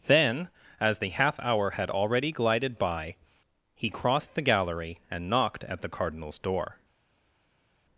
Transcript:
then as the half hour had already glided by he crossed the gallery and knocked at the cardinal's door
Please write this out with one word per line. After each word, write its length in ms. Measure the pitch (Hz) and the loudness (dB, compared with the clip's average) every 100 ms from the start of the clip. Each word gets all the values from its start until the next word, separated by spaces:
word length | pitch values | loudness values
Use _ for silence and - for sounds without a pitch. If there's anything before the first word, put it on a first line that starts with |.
| - | 6
then 420 | 147 135 127 180 _ - - | 6 6 0 -6 _ -20 0
as 200 | 110 107 | 0 2
the 120 | 98 | -4
half 280 | - 139 - | 2 2 2
hour 320 | 120 110 101 | 0 2 2
had 180 | - 92 | 0 -2
already 420 | 98 104 123 147 | 0 2 2 0
glided 460 | 156 113 113 131 113 | 0 2 2 -2 -2
by 380 | 90 82 78 - _ _ _ _ _ _ | -2 -2 -6 -12 _ _ _ _ _ _
he 140 | 113 | -6
crossed 440 | - 123 139 - | -2 0 0 -2
the 80 | - | -2
gallery 580 | 131 107 90 85 82 82 _ | 2 2 2 -4 -6 -10 _
and 200 | 90 87 | -8 0
knocked 340 | 123 110 - - | 0 0 -4 -10
at 160 | 90 | -8
the 80 | 90 | -8
cardinal's 480 | - 87 80 78 - | -4 -4 -4 -12 -6
door 420 | 95 92 - - _ _ _ _ _ _ _ _ _ _ _ | -2 -2 -4 -10 _ _ _ _ _ _ _ _ _ _ _